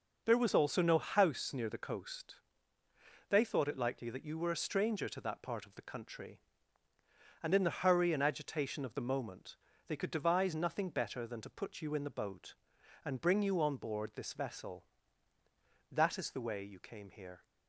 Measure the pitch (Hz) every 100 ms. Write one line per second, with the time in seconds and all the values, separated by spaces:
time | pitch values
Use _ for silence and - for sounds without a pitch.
0 | _ _ - 240 240 175 147 - 170 160
1 | - - 185 131 - 135 113 - - 107
2 | - - - - _ _ _ _ _ _
3 | - - _ 202 233 180 143 131 120 123
4 | 117 123 151 160 170 165 - 190 220 220
5 | 117 - 110 - - 117 104 - - 120
6 | 110 - 101 101 _ _ _ _ _ _
7 | _ _ - - 160 196 180 - 185 180
8 | 175 147 143 151 - 160 139 - 131 131
9 | 123 135 113 90 - - _ _ - 156
10 | 160 160 160 180 190 156 170 - 185 143
11 | 110 127 117 117 - - 202 - 151 147
12 | 143 - 104 98 - - _ _ - -
13 | 156 131 170 208 202 185 151 131 117 104
14 | 107 - 113 - 131 - 101 92 _ _
15 | _ _ _ _ _ _ _ _ _ 135
16 | 165 - - 131 113 104 101 95 - 110
17 | 101 - 92 90 _ _